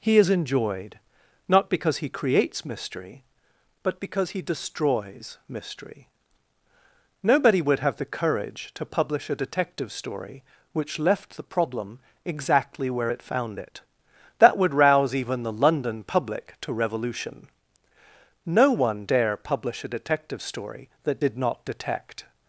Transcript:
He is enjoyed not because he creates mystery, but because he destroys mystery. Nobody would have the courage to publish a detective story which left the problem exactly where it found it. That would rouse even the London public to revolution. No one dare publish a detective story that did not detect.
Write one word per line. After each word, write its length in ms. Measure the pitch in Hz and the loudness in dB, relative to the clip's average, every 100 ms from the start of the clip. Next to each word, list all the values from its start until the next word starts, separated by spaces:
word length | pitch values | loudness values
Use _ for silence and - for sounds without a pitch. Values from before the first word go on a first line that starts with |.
He 160 | 220 220 | 6 6
is 140 | 180 | 6
enjoyed 640 | 185 139 131 110 95 101 - _ _ _ _ - | 2 2 0 0 -4 -8 -18 _ _ _ _ 4
not 220 | 190 - | 4 4
because 280 | 170 170 139 | 0 0 -2
he 120 | 139 | -6
creates 560 | - 139 143 247 - | -4 2 2 2 -6
mystery, 580 | 151 107 - 92 92 131 _ _ _ _ _ _ | -10 -10 -10 -12 -14 -18 _ _ _ _ _ _
but 160 | 190 180 | -6 -6
because 320 | 196 202 185 | -6 -4 -4
he 100 | 196 | -6
destroys 960 | 156 160 - - 151 120 101 98 113 - - | -6 -6 -6 -2 0 0 -2 -16 -18 -18 -10
mystery. 600 | 107 - - - - 131 _ _ _ _ _ _ _ _ _ _ _ | -10 -10 -14 -16 -18 _ _ _ _ _ _ _ _ _ _ _ _
Nobody 400 | 196 285 269 190 | 2 6 6 4
would 180 | 143 139 | 2 2
have 180 | 143 - | 0 -2
the 80 | |
courage 680 | 135 - 165 117 107 104 - | -8 -2 0 0 -4 -10 -14
to 120 | - | -12
publish 440 | 160 - 139 147 - | -6 -2 -2 -4 -4
a 60 | |
detective 560 | 135 135 - 175 - 123 | -6 -4 -4 -4 -6 -8
story 520 | - 127 101 101 131 _ _ _ | -8 -10 -10 -10 -14 _ _ _
which 240 | 156 151 - | -6 -6 0
left 400 | 156 196 - - | 2 2 -2 -18
the 60 | |
problem 560 | - - 151 123 101 120 _ _ | -6 -2 -2 -2 -8 -12 _ _
exactly 640 | - 151 139 143 - - 131 | -10 -8 2 2 2 -6 -4
where 220 | 123 120 | 0 -2
it 140 | 120 | -4
found 360 | - 127 117 98 | -4 -4 -4 -8
it. 240 | - - _ _ _ _ - _ | -12 -18 _ _ _ _ -20 _
That 200 | 226 208 | 6 8
would 160 | 185 | 0
rouse 420 | 143 143 139 139 | 6 8 8 4
even 260 | 131 123 127 | -2 -2 -4
the 120 | 117 | -4
London 500 | 107 143 160 123 110 | 2 2 2 -2 -6
public 480 | 104 - 113 110 - - | -2 -2 -2 -8 -10 -14
to 120 | - | -8
revolution. 720 | 113 113 110 120 113 120 - - _ _ _ _ _ _ _ _ _ | -2 -2 -2 -4 -6 -10 -12 -20 _ _ _ _ _ _ _ _ _
No 260 | - 180 277 | 0 4 4
one 340 | 208 120 104 | 6 2 0
dare 300 | 101 127 113 | 0 2 2
publish 480 | 104 - 135 123 - | -2 -4 -4 -4 -6
a 60 | 120 | -8
detective 540 | 113 - 156 - 127 | -8 -4 -6 -4 -10
story 460 | - - 104 113 127 _ | -10 -10 -10 -12 -16 _
that 160 | - 135 | -4 0
did 200 | 143 113 | -2 0
not 260 | 127 - | -4 -4
detect. 600 | - 123 - - - - - _ | -10 -8 -6 -6 -8 -20 -20 _